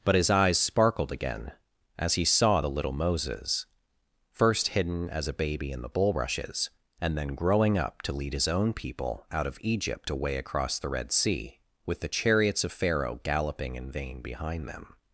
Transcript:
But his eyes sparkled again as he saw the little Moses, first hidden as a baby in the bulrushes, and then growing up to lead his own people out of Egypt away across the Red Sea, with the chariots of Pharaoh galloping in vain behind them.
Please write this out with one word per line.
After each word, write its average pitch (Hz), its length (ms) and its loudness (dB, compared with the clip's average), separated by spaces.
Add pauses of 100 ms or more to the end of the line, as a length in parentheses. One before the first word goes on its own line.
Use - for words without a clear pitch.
But 95 120 4
his 87 140 4
eyes 95 280 6
sparkled - 540 2
again 64 400 -4 (460)
as 85 180 0
he 87 100 2
saw 104 360 6
the 73 100 2
little 69 240 -2
Moses, 73 720 -2 (640)
first - 380 2
hidden 87 400 -2
as 73 180 -4
a 73 60 -4
baby 73 380 -2
in 62 100 -6
the 60 80 -8
bulrushes, - 800 0 (320)
and 82 160 0
then 71 180 -4
growing 104 420 4
up - 260 -4
to 73 100 -4
lead 69 200 -4
his 73 140 0
own 98 260 0
people 62 580 -6
out 73 160 -2
of 67 140 -8
Egypt 101 480 -4
away 69 280 -2
across 65 420 -2
the 73 100 -6
Red 65 240 -4
Sea, - 480 0 (280)
with 85 140 -4
the 80 60 -4
chariots 110 560 2
of 87 80 -2
Pharaoh 71 540 -2
galloping 73 540 -2
in 64 160 -8
vain 65 300 -8
behind 78 460 -6
them. - 280 -14 (160)